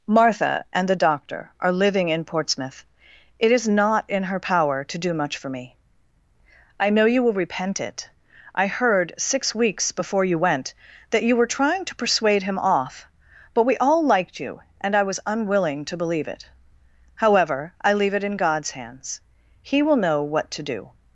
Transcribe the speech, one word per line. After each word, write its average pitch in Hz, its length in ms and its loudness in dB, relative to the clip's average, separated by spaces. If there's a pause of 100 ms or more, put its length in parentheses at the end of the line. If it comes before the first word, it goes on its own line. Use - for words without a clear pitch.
Martha 208 640 2
and 185 140 0
the 190 80 2
Doctor - 640 -2
are 180 120 0
living 190 380 0
in 160 160 -2
Portsmouth, 147 580 -6 (540)
it 226 140 2
is 233 160 2
not 208 420 2
in 196 140 -2
her 185 160 -4
power 147 440 0
to 156 140 -10
do 175 160 -2
much 147 240 -4
for - 100 -12
me. 127 300 -12 (1000)
I 196 100 2
know 214 160 4
you 247 160 4
will 240 120 2
repent 185 460 -4
it. - 300 -10 (460)
I 190 100 2
heard 196 540 0
six - 340 -4
weeks 220 380 0
before 190 340 -2
you 175 140 0
went, 160 340 0 (380)
that 226 100 2
you 233 140 2
were 233 100 4
trying 311 400 -2
to - 160 -12
persuade 214 400 2
him 196 160 -4
off 160 480 -2 (480)
but 233 140 4
we 254 100 2
all 302 260 2
liked 202 360 0
you, 110 220 -10 (180)
and 202 180 0
I 202 60 4
was 190 200 -4
unwilling 196 600 -2
to 175 120 -8
believe 170 300 -4
it - 220 -14 (640)
however, 170 680 2
I 202 140 2
leave 202 220 0
it 202 80 -2
in 202 140 -4
God's 156 340 -2
hands 127 500 -14 (400)
He 285 220 0
will 294 140 4
know 160 260 2
what 147 340 -2
to 165 60 -10
do. 127 260 -8 (260)